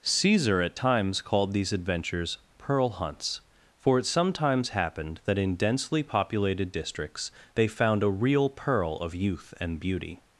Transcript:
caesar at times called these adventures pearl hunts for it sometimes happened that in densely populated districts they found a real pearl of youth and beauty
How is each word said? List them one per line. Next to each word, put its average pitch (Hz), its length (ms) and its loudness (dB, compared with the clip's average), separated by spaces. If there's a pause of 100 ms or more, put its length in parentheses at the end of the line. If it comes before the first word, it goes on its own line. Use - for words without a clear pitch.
caesar 147 580 4
at 85 160 -2
times 107 440 0
called 101 320 2
these 101 220 0
adventures 87 640 -2 (200)
pearl 135 300 0
hunts - 540 -6 (340)
for 131 240 4
it 123 60 -4
sometimes 156 640 0
happened 82 560 -4
that 98 120 2
in 95 180 0
densely 127 460 0
populated 98 720 -2
districts - 600 -8 (240)
they 113 120 4
found 107 360 2
a 104 60 4
real 131 380 2
pearl 107 500 -2
of 85 180 -6
youth 92 440 -2
and 82 220 -4
beauty 87 420 -6 (180)